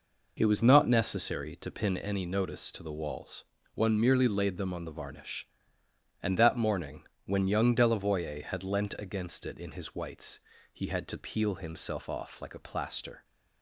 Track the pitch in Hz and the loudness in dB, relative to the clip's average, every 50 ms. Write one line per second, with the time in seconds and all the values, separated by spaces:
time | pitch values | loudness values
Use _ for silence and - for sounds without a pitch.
0 | _ _ _ _ _ _ _ - 117 107 107 98 110 120 135 147 139 131 123 113 | _ _ _ _ _ _ _ 0 2 2 4 6 8 8 8 8 8 6 4 4
1 | 107 - - 95 - - 85 76 71 78 78 - - 92 - - 110 101 92 78 | 4 2 2 2 0 0 0 -4 -6 -8 -8 -8 -8 -8 -4 -2 0 0 0 0
2 | - 101 101 98 92 87 92 98 95 - - - - - - - 82 80 76 76 | -2 -2 -2 -2 -2 -2 -2 -2 -2 -2 -4 -4 -4 -4 -4 -6 -8 -6 -6 -4
3 | 78 76 - 82 80 - - - - _ _ _ _ - _ - 110 113 110 107 | -4 -4 -4 -6 -8 -12 -12 -14 -14 _ _ _ _ -14 _ 0 2 2 4 4
4 | 113 127 131 127 131 120 101 98 101 101 92 87 98 92 90 87 85 80 78 80 | 4 4 4 4 4 2 2 2 0 0 0 -2 -4 -2 -2 -4 -6 -6 -6 -6
5 | 73 71 67 - - - - - - _ _ _ _ _ _ _ _ _ _ _ | -8 -8 -10 -12 -12 -10 -10 -10 -10 _ _ _ _ _ _ _ _ _ _ _
6 | _ _ _ _ - 92 95 90 113 120 - 120 110 110 104 90 80 - - 85 | _ _ _ _ -2 0 4 6 6 4 4 4 2 2 2 0 -2 -6 -10 -14
7 | - - _ _ _ - 98 98 98 95 101 107 117 123 120 120 123 117 113 104 | -18 -20 _ _ _ 0 2 2 4 4 4 4 4 4 4 4 4 4 2 0
8 | 95 101 98 90 85 76 73 76 76 - - 90 92 95 101 101 104 101 - - | 0 0 0 0 -2 -4 -6 -8 -6 -6 -6 -4 -2 0 0 0 0 -2 -4 -6
9 | 101 92 - 98 92 92 - - - - - - 85 80 - 92 78 - _ 87 | -6 -4 -4 -4 -4 -4 -6 -6 -6 -8 -8 -8 -10 -8 -8 -8 -10 -6 _ -6
10 | 82 71 69 - - - - - _ _ - - - _ _ - 101 87 95 90 | -6 -6 -6 -8 -8 -8 -8 -8 _ _ -20 -20 -20 _ _ -6 -4 -2 -2 -4
11 | 85 - - 98 - - - 107 107 104 92 - - 80 82 - - - 80 71 | -2 -4 -6 -6 -6 -6 -2 0 0 0 -2 -4 -6 -4 -2 -2 -2 -2 -4 -4
12 | - - 78 - - - - - - 78 - - _ - - 87 71 - - - | -4 -6 -6 -6 -6 -10 -10 -12 -12 -10 -10 -14 _ -6 -6 -4 -4 -4 -6 -8
13 | - - - - _ _ _ _ _ _ _ _ | -8 -10 -14 -16 _ _ _ _ _ _ _ _